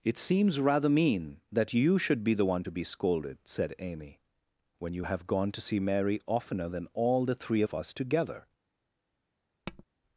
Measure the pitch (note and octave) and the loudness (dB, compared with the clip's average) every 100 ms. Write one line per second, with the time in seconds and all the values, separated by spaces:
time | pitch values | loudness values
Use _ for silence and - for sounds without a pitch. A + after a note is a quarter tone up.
0 | A2+ A#2 - F#3 G#3 C#3+ C#3 D3 D3 D3 | 0 -2 2 4 4 4 2 4 4 4
1 | E3 G2 D#2 C#2+ _ A2+ G#2+ A#2+ D3 F#3+ | 4 2 -4 -12 _ -2 2 2 4 2
2 | - C3 G#2+ G#2 F#2+ F2+ F2+ E2+ E2+ - | 2 0 2 2 2 2 -2 -6 -6 0
3 | F#2 E2+ C#2+ C2+ - - D#2+ - F#2 D#2+ | 2 2 -2 -12 -10 -4 -4 -4 -8 -8
4 | D2 - _ _ _ _ _ _ E2+ F2 | -12 -18 _ _ _ _ _ _ -6 -4
5 | F2 F#2 - G2 G2+ G#2+ - G#2 G2 G2 | -4 -6 -2 0 0 -4 -2 -2 0 0
6 | G2 G#2 - A#2 - G2 F2 F2 F2 - | 0 -2 -2 -4 -2 -6 -4 -6 -8 -2
7 | A#2+ B2+ B2 B2 - A2+ G#2 D#2+ D#2+ - | 0 0 0 -4 0 0 0 -2 -8 -8
8 | B2+ D#3 D#3 A#2 - _ _ _ _ _ | -2 -2 -2 -8 -16 _ _ _ _ _
9 | _ _ _ _ _ _ - - _ _ | _ _ _ _ _ _ -16 -16 _ _
10 | _ | _